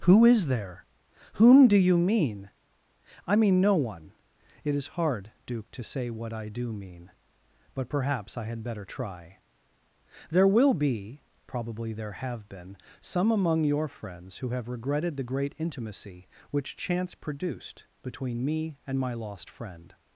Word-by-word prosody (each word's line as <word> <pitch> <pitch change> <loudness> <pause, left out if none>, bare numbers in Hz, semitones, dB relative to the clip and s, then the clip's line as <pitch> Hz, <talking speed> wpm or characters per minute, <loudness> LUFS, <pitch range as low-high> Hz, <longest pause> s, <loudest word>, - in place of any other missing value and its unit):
"Who 200 +6 +9
is 235 -8 +7
there? 100 - -4 0.5
Whom 255 +5 +10
do 205 -3 +6
you 180 -2 +5
mean?" 165 - +1 0.8
"I 200 - +3
mean 200 -4 +5
no 200 +1 +5
one. 105 - -4 0.5
It 145 - -1
is 145 +3 -5
hard, 125 - -2
Duke, 115 -3 -7
to 125 - -8
say 125 +1 -5
what 115 0 -7
I 110 -1 -7
do 120 +1 -5
mean, 90 -3 -13 0.6
but 130 -2 -4
perhaps 135 -6 -3
I 115 -3 -6
had 115 0 -7
better 115 -3 -7
try. 90 -2 -9 0.9
There 185 +4 +6
will 245 +8 +6
be, 130 - -3 0.2
probably 115 -2 -6
there 105 -1 -8
have 120 -3 -8
been, 95 +1 -14 0.2
some 185 +5 +1
among 170 -7 +2
your 150 +1 +1
friends 95 - -12
who 125 - -4
have 125 -1 -4
regretted 140 +6 -3
the 130 -3 -5
great 140 +2 -2
intimacy 105 - -7 0.2
which 145 -2 -4
chance 180 0 -2
produced 150 0 -8 0.2
between 125 -2 -6
me 155 0 -3
and 135 0 -2
my 130 -2 -2
lost 105 -5 -9
friend. 85 -7 -13
125 Hz, 160 wpm, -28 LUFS, 110-160 Hz, 0.9 s, Whom